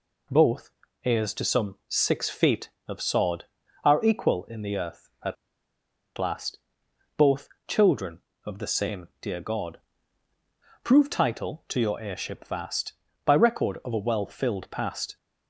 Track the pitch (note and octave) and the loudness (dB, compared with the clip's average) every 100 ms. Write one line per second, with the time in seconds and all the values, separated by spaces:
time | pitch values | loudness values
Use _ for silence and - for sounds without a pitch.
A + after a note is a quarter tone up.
0 | _ _ _ C3+ C#3+ A#2+ - _ _ _ | _ _ _ 4 4 2 -10 _ _ _
1 | B2+ A#2 G#2+ - - B2 G#2 F#2+ _ - | 0 0 0 -4 -2 0 -2 -8 _ -4
2 | - E3 - - D#3 A2+ - _ - G2 | -2 -2 -4 0 2 2 -6 _ -12 -8
3 | - A#2+ F2+ E2+ - _ _ _ - D3+ | -2 0 0 -4 -10 _ _ _ 2 4
4 | A3 A3 - F#2 - A2+ G#2 G2 F2 - | 4 2 0 0 -4 -8 -4 -2 -4 -8
5 | _ _ - - _ _ _ _ _ _ | _ _ -8 -8 _ _ _ _ _ _
6 | _ - F#2 - - - _ _ _ _ | _ -6 -4 -4 -10 -12 _ _ _ _
7 | _ - D3 C3+ - _ - - G3+ B2+ | _ 4 4 4 -6 _ -4 4 4 4
8 | F2+ E2+ _ _ - G2 G#2 - G2+ F#2+ | -4 -10 _ _ -10 -8 -6 -4 -4 -4
9 | F2 _ G#2+ F2+ F#2 A2 E2+ E2 _ _ | -12 _ -6 -6 -6 -6 -6 -12 _ _
10 | _ _ _ _ _ _ _ _ - C#4 | _ _ _ _ _ _ _ _ 4 6
11 | C#4+ - C3+ - F#2+ D3+ _ C3 A2 F#2+ | 6 2 0 0 -6 -6 _ 0 0 0
12 | G#2+ F#2 - G2 - F2+ F2 - - _ | -6 -8 -8 -10 -8 -8 -4 -6 -8 _
13 | _ _ - D3 A#3 A#3 A2 F#2 - A2+ | _ _ 2 4 4 2 -2 -2 -4 -4
14 | G#2 A2+ G2+ - B2+ G2 - - A2 - | -2 -2 -4 -4 -2 -2 -6 -6 -6 -6
15 | - - _ _ | -12 -12 _ _